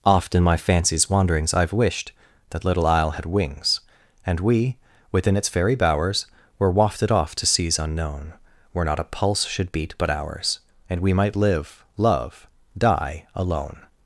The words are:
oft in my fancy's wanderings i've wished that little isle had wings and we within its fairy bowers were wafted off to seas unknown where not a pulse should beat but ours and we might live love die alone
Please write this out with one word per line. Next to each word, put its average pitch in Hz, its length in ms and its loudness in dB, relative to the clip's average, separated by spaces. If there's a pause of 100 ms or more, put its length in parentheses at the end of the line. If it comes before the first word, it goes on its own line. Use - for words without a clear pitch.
oft 98 300 4
in 90 100 4
my 85 140 4
fancy's 82 520 0
wanderings 85 440 2
i've 90 200 0
wished - 380 -2 (380)
that - 160 -8
little 87 220 2
isle 80 240 2
had 85 140 -8
wings 82 560 -2 (440)
and 87 140 -2
we 117 380 0 (340)
within 95 260 2
its 101 120 -2
fairy 92 260 0
bowers 87 520 0 (300)
were 95 140 2
wafted 104 400 2
off 90 240 0
to - 100 -6
seas 85 320 0
unknown 78 560 -6 (400)
where 87 120 -2
not 76 140 -2
a 80 40 -6
pulse - 420 -2
should - 260 -6
beat 78 260 -6
but 85 120 -2
ours 73 500 -6 (300)
and 87 120 -2
we 95 120 2
might 98 220 2
live 98 480 -2 (140)
love 95 500 -2 (300)
die 80 480 0 (100)
alone 82 420 -4 (280)